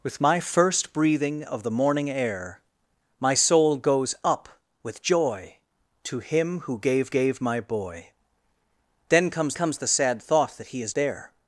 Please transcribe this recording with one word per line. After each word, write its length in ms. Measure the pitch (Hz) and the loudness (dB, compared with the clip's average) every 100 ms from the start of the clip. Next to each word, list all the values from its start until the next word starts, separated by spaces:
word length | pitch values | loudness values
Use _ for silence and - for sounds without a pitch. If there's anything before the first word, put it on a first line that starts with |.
With 160 | 135 - | -10 0
my 200 | 143 175 | 2 2
first 540 | - - 180 180 - | 0 2 2 2 -4
breathing 500 | 156 156 151 143 151 | 0 2 2 -2 -4
of 180 | 151 123 | -8 -6
the 80 | 110 | -4
morning 400 | 113 143 147 143 | 0 2 2 -2
air 520 | 135 120 95 90 - _ _ _ _ _ _ | -2 -4 -4 -10 -14 _ _ _ _ _ _
My 160 | 131 | 0
soul 420 | 135 - 170 156 139 | 2 4 6 6 2
goes 380 | 143 139 127 - | 2 2 0 -2
up, 260 | - 151 - _ _ _ | -2 -2 -4 _ _ _
with 220 | 120 - | -12 -8
joy, 560 | - 170 147 101 87 _ _ _ _ _ | 0 2 0 -4 -12 _ _ _ _ _
To 140 | - 127 | -10 -10
Him 420 | - 156 165 180 | -2 -2 0 -6
who 180 | 143 117 | -6 -2
gave 320 | 135 131 127 | 0 0 0
gave 320 | 135 135 127 | 0 0 0
my 220 | 123 117 | -2 -4
boy; 480 | 107 113 90 82 - _ _ _ _ _ _ _ _ _ _ | -4 -6 -6 -12 -18 _ _ _ _ _ _ _ _ _ _
Then 220 | 160 180 | 2 4
comes 260 | 165 151 | -2 -2
comes 240 | - 165 143 | 0 -4 -2
the 100 | 127 | -2
sad 360 | - 131 113 | 0 0 -2
thought 340 | - 156 135 - | 2 2 2 -6
that 120 | - | -12
he 120 | 131 | -8
is 140 | 110 | -4
there! 360 | 151 143 92 - _ | -2 -2 -4 -14 _